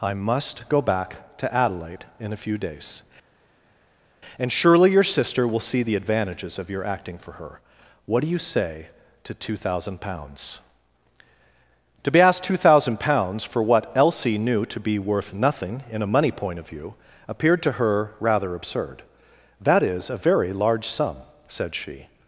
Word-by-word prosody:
I 100 0 -2
must 115 +8 -3
go 145 -1 +3
back 95 -8 -4
to - - -4
Adelaide 95 -8 -2
in 105 -2 -7
a 105 - -11
few 105 0 -4
days, 75 -7 -9 1.4
and 125 0 -2
surely 170 +7 +7
your 195 +1 +6
sister 185 -9 +1
will 115 -1 -1
see 125 +2 -1
the 110 -3 -1
advantages 100 -4 -3
of - - -9
your 95 0 -6
acting 95 -3 -7
for - - -18
her. - - -16 0.5
What 120 +4 +1
do 155 - -2
you 175 +1 -1
say 80 - -3 0.4
to - - -10
two 110 -2 -7
thousand 90 0 -5
pounds." 75 -8 -9 1.4
To - - -1
be 170 +2 +9
asked 185 0 +6
two 185 0 0
thousand 145 - +5
pounds 110 -8 0
for 120 - -2
what 110 0 +3
Elsie 130 -5 +3
knew 110 -1 0
to 115 - -8
be 105 0 -2
worth 100 0 -3
nothing, 130 0 -2
in 110 -1 -5
a 105 - -3
money 135 +4 +3
point 90 -6 -7
of 80 - -16
view, 75 -2 -12 0.3
appeared 165 +2 +2
to 150 - +2
her 105 -3 0
rather 105 -5 0
absurd. 85 - -7 0.6
"That - - +4
is 90 0 -3
a - - -4
very 95 - +1
large 110 +2 0
sum," 115 - -2 0.3
said - - -5
she. - - -9
110 Hz, 170 wpm, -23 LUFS, 95-130 Hz, 1.4 s, be